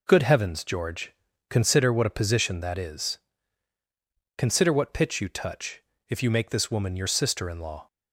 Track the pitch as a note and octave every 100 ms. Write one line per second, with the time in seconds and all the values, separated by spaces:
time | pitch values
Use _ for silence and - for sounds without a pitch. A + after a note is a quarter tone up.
0 | - F#3 B2 C#3+ G2 D#2+ - F#2 E2 E2
1 | - _ _ _ _ B2 A2 D3+ B2+ A#2
2 | G#2+ - G#2 A#2 - F2 F2 F2+ F2 D2+
3 | - - _ _ _ _ _ _ _ _
4 | _ _ _ - B2 - F3 C#3+ C#3 -
5 | D#3+ - G2 - - E2+ - - _ _
6 | _ - B2 A2+ A2+ A2+ - G#2+ F#2+ F#2
7 | F#2 - C3 - F2+ E2+ D#2+ D2+ - _
8 | _